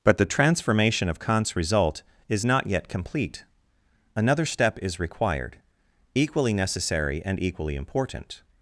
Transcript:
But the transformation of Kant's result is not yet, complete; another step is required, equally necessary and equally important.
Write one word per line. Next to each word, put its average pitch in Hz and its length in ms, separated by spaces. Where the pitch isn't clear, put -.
But 107 140
the 101 80
transformation 110 840
of 85 100
Kant's 110 360
result 87 460
is 104 180
not 127 240
yet, 90 200
complete; - 560
another 143 300
step 117 340
is 95 220
required, 78 580
equally 135 400
necessary 82 720
and 95 160
equally 82 320
important. - 720